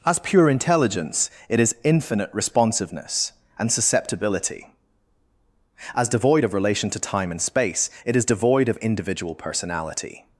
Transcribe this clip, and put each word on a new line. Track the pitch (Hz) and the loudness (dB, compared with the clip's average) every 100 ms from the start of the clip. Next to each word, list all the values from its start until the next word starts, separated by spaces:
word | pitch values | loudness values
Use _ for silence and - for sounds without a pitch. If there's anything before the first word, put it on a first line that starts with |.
As | 165 175 | 0 -2
pure | - 190 156 | 2 4 6
intelligence | 131 165 170 120 95 76 - - - - | 4 2 2 2 0 -4 -4 -4 -6 -2
it | 113 | 2
is | 117 - | 2 2
infinite | 147 160 - 107 98 | 2 2 2 -4 -2
responsiveness | 104 - 123 113 - 92 78 - - - _ _ - | -4 0 2 2 0 -4 -8 -8 -6 -6 _ _ -6
and | 117 | -2
susceptibility. | 123 - 123 - 87 107 92 - - - _ _ _ _ _ _ _ _ _ _ _ - | 0 2 0 -2 -4 -2 -2 -4 -10 -16 _ _ _ _ _ _ _ _ _ _ _ -6
As | - 120 | -2 0
devoid | 117 131 156 | 2 4 4
of | 113 | 2
relation | 98 101 104 104 | 0 0 0 -2
to | 101 | -6
time | - 101 92 | -4 -4 -4
and | 85 | -4
space | - 131 110 80 - - | -2 -2 -2 -4 -6 -6
it | - | -2
is | 123 113 | 0 2
devoid | 107 117 135 120 | 2 4 4 2
of | 104 | 0
individual | 113 104 90 90 87 80 | -2 -2 -4 -6 -6 -8
personality. | 78 - 87 85 80 - - - _ | -8 -6 -6 -6 -6 -8 -10 -16 _